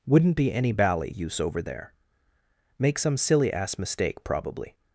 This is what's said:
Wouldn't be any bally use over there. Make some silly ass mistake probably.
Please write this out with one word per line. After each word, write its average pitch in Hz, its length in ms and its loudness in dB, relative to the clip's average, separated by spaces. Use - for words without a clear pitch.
Wouldn't 156 300 6
be 139 160 2
any 123 200 0
bally 95 440 2
use 82 260 -8
over 82 220 -2
there. 76 320 -12
Make 143 200 0
some 147 180 0
silly 143 360 2
ass - 260 -4
mistake - 440 -4
probably. 67 540 -6